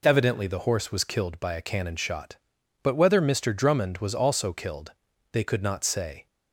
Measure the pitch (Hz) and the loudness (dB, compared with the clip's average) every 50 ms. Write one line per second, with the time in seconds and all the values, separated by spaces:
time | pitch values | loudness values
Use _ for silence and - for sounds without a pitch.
0 | - 151 143 139 123 123 120 110 101 92 92 90 - 120 117 107 - - - 95 | 6 6 6 6 4 4 2 0 -2 -4 -4 -2 0 0 0 0 -2 -4 -4 -4
1 | - - - 117 98 90 82 - - 90 85 82 - - - 98 90 85 82 - | -4 -2 -2 -2 -2 -2 -4 -6 -6 -6 -6 -6 -6 -4 -4 -4 -4 -4 -6 -6
2 | - - 85 73 73 _ - _ _ _ _ _ _ _ _ _ _ 139 127 151 | -6 -6 -6 -8 -8 _ -20 _ _ _ _ _ _ _ _ _ _ 0 4 4
3 | 170 190 208 196 160 139 139 - - 120 104 98 131 143 151 135 98 90 92 - | 4 6 6 4 4 4 0 2 0 -2 0 2 2 4 4 2 0 -2 -4 -4
4 | 107 98 113 - 127 143 135 - - 98 85 - - 95 78 71 76 - _ _ | -4 -4 -2 0 0 0 0 0 -4 -4 -6 -6 -8 -8 -8 -8 -12 -16 _ _
5 | _ _ _ _ _ _ - 117 104 - - 101 98 101 98 - - - - 101 | _ _ _ _ _ _ -4 -2 -2 0 -2 -2 -2 -2 -4 -2 -4 -4 -4 -4
6 | 87 78 71 - _ _ _ _ _ _ | -6 -6 -10 -16 _ _ _ _ _ _